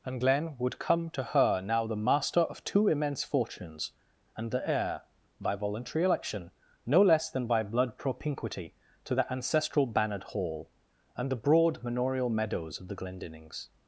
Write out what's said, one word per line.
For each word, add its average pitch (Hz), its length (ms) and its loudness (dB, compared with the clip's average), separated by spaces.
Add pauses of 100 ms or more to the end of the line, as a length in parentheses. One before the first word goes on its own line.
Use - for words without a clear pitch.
And 127 160 -4
Glen 139 400 2
would 123 200 -2
come 170 320 0
to 131 120 -4
her 113 380 2
now 113 260 0
the 107 100 -2
master 131 440 2
of 151 220 -2
two 208 240 2
immense 147 360 0
fortunes, 87 720 -4 (440)
and 113 140 -6
the 127 180 -2
heir, 98 340 -2 (380)
by 98 140 0
voluntary 107 500 -2
election, 131 460 -2 (340)
no 143 160 6
less 170 300 4
than 127 160 -2
by 113 160 2
blood 117 340 0
propinquity, 120 800 -4 (300)
to 127 100 0
the 127 160 0
ancestral 135 560 0
bannered 107 380 -2
hall, 80 460 -4 (460)
and 127 140 -2
the 131 40 0
broad 147 480 4
manorial 123 460 0
meadows 104 500 -2
of 92 80 -10
the 98 80 -4
Glendinnings. 87 760 -10 (180)